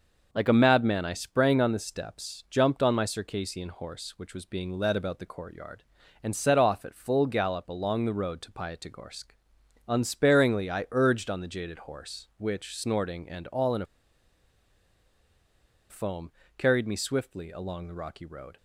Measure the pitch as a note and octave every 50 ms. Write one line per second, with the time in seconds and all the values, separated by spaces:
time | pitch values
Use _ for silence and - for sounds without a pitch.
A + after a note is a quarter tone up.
0 | _ _ _ _ _ _ _ A2 G#2 B2 A#2 A#2 B2 C3 C3 B2 A#2 A2+ G#2 F#2+
1 | F2 E2+ F2+ - - - _ C3 C3 C#3 C#3 C3 B2 A#2 A2+ G#2 - - - -
2 | - - - - - - - - _ _ - B2+ C3 C#3 C#3 - C#3 B2 A#2+ A2+
3 | A2 G#2 - G#2+ G2+ - - G2+ F#2+ - - F2+ F2+ F2 F2 - E2+ E2 E2 -
4 | - - - - F#2 - - F#2 F2 _ - F#2 F2+ F#2 F#2 F#2+ G2+ G#2+ G#2 G2+
5 | F2 F#2+ F2 _ F2+ _ - - E2 - D#2+ D#2+ D2+ - - - _ _ _ _
6 | _ - _ _ - A2+ G#2+ - - C#3+ C#3 C#3 B2+ A2 G2 - - - - -
7 | - - B2+ C#3 C#3+ C3+ A2+ A2+ F#2+ F#2+ F#2 F2 - - F2 F2+ F#2+ G2+ G#2+ A#2
8 | A#2 A2+ G#2 G2+ G2 F2+ E2 E2+ - - - - F#2 E2 E2 - - D#2+ - -
9 | A1+ - - - - _ _ _ _ _ _ _ _ _ _ _ _ - A#2+ B2
10 | A#2+ - - _ - C#3+ C#3+ C#3+ C#3 B2 A2+ G#2 F#2+ F2+ F2 G2 G2+ _ - B2+
11 | C3 C3 B2 A2+ - - G2 F2+ F2+ F2 F2 F#2+ F2 E2+ E2 - - - D2+ C2+
12 | - - - - - _ _ _ G#2 G#2+ G2+ G2 - - - - - A#2 A2 G#2
13 | F#2+ F2+ E2+ F2 E2+ - F2+ F2+ E2+ - - B2+ C3 B2+ A#2+ G#2+ F#2 _ _ _
14 | _ _ _ _ _ _ _ _ _ _ _ _ _ _ _ _ _ _ _ _
15 | _ _ _ _ _ _ _ _ _ _ _ _ _ _ _ _ _ _ - -
16 | A2 G2 F#2 E2+ E2+ E2+ _ _ _ _ _ - - C3 B2+ B2 A2+ G#2+ G#2 F#2+
17 | - - C3+ C3+ - _ _ F#2+ E2+ E2 - E2 F#2 F#2+ F2+ F2 F2 E2+ E2+ E2+
18 | E2 D#2 - - E2+ D#2+ D#2 C#2 C2+ C2 - _